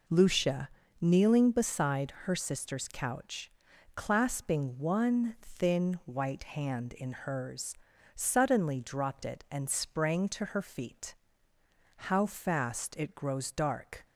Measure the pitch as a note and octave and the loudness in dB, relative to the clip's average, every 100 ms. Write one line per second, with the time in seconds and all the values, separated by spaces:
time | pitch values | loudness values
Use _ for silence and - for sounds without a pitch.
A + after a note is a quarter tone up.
0 | _ E3 F#3+ - C#3 C3+ C#3 - _ _ | _ 6 6 6 0 -2 -8 -12 _ _
1 | E3+ F3+ G#3 A#3+ A#3+ A#3 A3+ - D3 C#3 | 4 6 8 8 6 4 -2 0 0 0
2 | C#3 - - F3+ - C#3 - C3+ - - | -2 -6 -4 -4 -2 -6 -6 -8 -8 -6
3 | B2+ B2 - - - _ _ - - - | -6 -6 -10 -12 -14 _ _ -20 -16 -10
4 | - G#3 B3 - - D#3 C3+ B2 D#3 G3+ | 0 2 2 -2 -2 0 0 -4 0 2
5 | A#3+ A#3+ A#3 - - - F3+ F3 F3+ F3+ | 2 2 0 -4 -16 0 2 2 0 -2
6 | - B2+ C3+ C3+ - D3 C#3+ B2 A#2+ - | -6 -4 -4 -4 -8 -6 -4 -4 -6 -8
7 | B2+ B2 - C3+ C3 B2+ - - _ _ | -10 -8 -6 -6 -6 -10 -12 -12 _ _
8 | - - - B3 C4 B3 D#3 C3+ A#2+ C3+ | -20 -8 0 2 4 4 2 -2 -4 -2
9 | C#3 - - B2 - C#3+ C#3 - - - | -2 -4 -10 -10 -8 -6 -4 -4 -4 -2
10 | D#3 E3+ G3 - G3+ G3+ - - A#2+ - | 0 0 -2 -4 -4 -4 -6 -10 -10 -10
11 | - - _ _ _ _ _ _ _ _ | -16 -16 _ _ _ _ _ _ _ _
12 | - F#3+ G#3 - - D#3+ A#2+ A#2 - - | 0 2 2 -2 0 0 0 -4 -8 -6
13 | D3+ - C#3+ C3+ B2+ - D3+ A#2 - - | -6 -4 -4 -2 -4 -2 0 -2 -8 -18
14 | - | -18